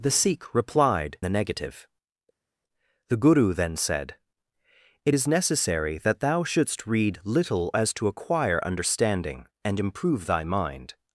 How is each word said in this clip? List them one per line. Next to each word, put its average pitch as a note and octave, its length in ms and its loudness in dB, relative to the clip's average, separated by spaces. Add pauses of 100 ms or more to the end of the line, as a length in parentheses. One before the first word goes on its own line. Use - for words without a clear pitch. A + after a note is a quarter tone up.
The C3 80 0
Sikh - 460 0
replied A#2 680 2
the F#2 60 -2
negative. G2 580 -4 (1200)
The A#2+ 80 2
Guru B2 360 6
then E2+ 240 -2
said,' D2 380 -4 (880)
It C#3+ 120 4
is C3+ 120 0
necessary F#2+ 760 0
that G#2+ 200 0
thou D#3+ 240 0
shouldst - 420 -2
read A2 380 0
little G#2 520 0
as A2 180 0
to G#2+ 140 -2
acquire A2 560 0
understanding F2 840 -2 (180)
and G2+ 160 -2
improve G2+ 460 -2
thy E2 180 0
mind. D#2 520 -4 (180)